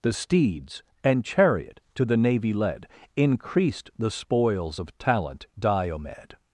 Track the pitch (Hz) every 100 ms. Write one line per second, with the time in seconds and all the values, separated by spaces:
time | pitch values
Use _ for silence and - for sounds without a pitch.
0 | - - - 180 131 78 67 - _ _
1 | 135 131 - - 190 98 - - _ -
2 | 123 117 120 123 110 104 104 - - -
3 | - - 143 127 - 180 180 - - -
4 | 110 - - 120 117 98 82 82 87 _
5 | - 117 76 67 - - 107 101 90 78
6 | 73 - - - _